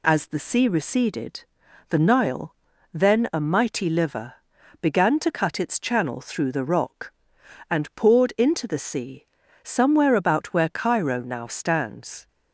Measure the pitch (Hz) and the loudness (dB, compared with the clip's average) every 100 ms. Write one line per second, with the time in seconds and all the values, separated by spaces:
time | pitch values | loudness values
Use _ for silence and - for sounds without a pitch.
0 | 156 156 - 151 - 240 254 165 - 247 | 2 0 -2 -10 -2 0 2 0 -2 0
1 | 233 117 120 - _ _ _ - _ 160 | 0 -2 -10 -14 _ _ _ -20 _ 2
2 | 165 254 180 127 160 _ _ _ _ 160 | 4 4 0 -4 -10 _ _ _ _ 0
3 | 196 220 233 156 151 185 240 - 180 160 | 2 2 0 -2 0 2 0 -2 -2 0
4 | 160 117 117 - _ _ - _ 165 160 | -2 -4 -12 -18 _ _ -20 _ -2 2
5 | 196 302 330 - 180 - 180 - - 240 | 2 2 -2 -2 -4 -4 -8 -6 -2 -2
6 | 160 120 - - 135 135 131 175 131 _ | -2 -6 -10 -4 -2 -2 0 0 0 _
7 | - _ _ _ - - - 160 151 - | -18 _ _ _ -20 -20 -4 -4 -4 2
8 | 214 240 254 - 254 330 220 151 - 143 | 4 6 4 2 2 2 -2 -6 -4 -6
9 | 123 131 _ _ _ _ - - 262 302 | -8 -14 _ _ _ _ -6 0 4 4
10 | 285 226 175 151 - 175 160 - 233 240 | 4 4 2 0 0 0 0 0 0 0
11 | 151 123 123 123 117 - - 165 117 110 | 0 -2 -4 -8 -8 -6 0 0 -2 -8
12 | - - _ _ _ | -16 -20 _ _ _